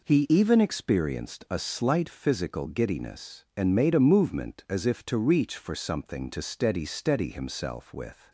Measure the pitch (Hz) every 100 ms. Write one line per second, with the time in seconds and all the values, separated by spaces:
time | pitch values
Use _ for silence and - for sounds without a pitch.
0 | - 147 147 165 208 233 208 - - 98
1 | 76 62 58 - - 90 - - 120 165
2 | 165 - 147 104 85 80 71 78 113 76
3 | 58 50 - - _ - 92 98 151 165
4 | 131 202 175 73 58 - - 95 107 120
5 | - 120 117 170 - - - 78 - 76
6 | - 69 64 - - - 117 92 73 -
7 | - 135 73 60 65 - 69 60 - 69
8 | 57 - _